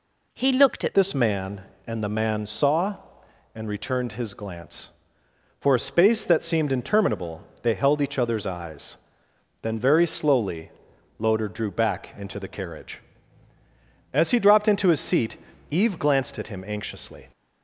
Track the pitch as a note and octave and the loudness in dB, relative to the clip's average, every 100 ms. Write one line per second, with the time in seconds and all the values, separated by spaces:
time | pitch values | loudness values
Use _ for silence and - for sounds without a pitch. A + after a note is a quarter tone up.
0 | _ _ _ - C4+ C4 C4+ - E3+ - | _ _ _ -2 0 4 4 4 0 2
1 | F#3+ C#3 A#2 G2+ F#2+ G2+ - _ - A2+ | 2 2 2 2 -4 -8 -12 _ -8 -4
2 | G#2 G#2+ A2 G#2+ G#2 - C#3+ D#3 G3 G3 | -2 0 0 -2 -4 0 2 2 -2 -6
3 | - - _ _ _ A2 A2 G#2 - B2+ | -16 -20 _ _ _ -10 -6 -6 -2 -2
4 | B2 A#2+ A2+ - G2+ F2 E2 - - _ | -2 -4 -8 -6 -10 -10 -12 -14 -16 _
5 | _ _ _ _ _ _ C#3 B2 - - | _ _ _ _ _ _ 2 2 2 4
6 | G3 A3+ - D#3+ - E3 D3 C3 - G#3+ | 4 2 2 2 2 0 0 -2 2 2
7 | E3 G2 F2 D#2+ - - A#2+ G2 C#3 D3 | 2 0 -4 -8 -14 -4 -2 2 2 2
8 | C#3+ - A#2+ A2 G2 F2 E2+ D2+ - - | 0 0 -2 -2 -2 -6 -8 -10 -14 -16
9 | _ _ _ _ _ _ A2+ A2+ B2+ D#3+ | _ _ _ _ _ _ -4 0 2 4
10 | E3+ - D3+ C3 G2+ E2 D#2+ - _ _ | 2 0 2 2 2 -6 -10 -20 _ _
11 | _ _ A2 A2 G#2+ F#2+ G#2+ F#2 A2 F2+ | _ _ 0 2 0 -2 -4 0 0 -2
12 | - - G2+ G#2 F#2 - F2+ D#2 C#2+ - | -10 -10 -8 -8 -8 -8 -8 -8 -14 -16
13 | _ _ _ _ _ _ _ _ _ _ | _ _ _ _ _ _ _ _ _ _
14 | _ C#3 E3 A#3+ G3 G#3 G#3 G3+ F#3 D3+ | _ 0 2 4 6 6 4 2 2 2
15 | - E3+ A2+ - - - - D#3+ A3 F#3 | 2 0 0 -6 -20 -20 -4 0 0 0
16 | D3 C3+ B2+ - - F#2+ F#2+ G#2+ - - | 0 2 0 -6 -8 -8 -6 -6 -6 -12
17 | - D2 - _ _ _ | -12 -14 -18 _ _ _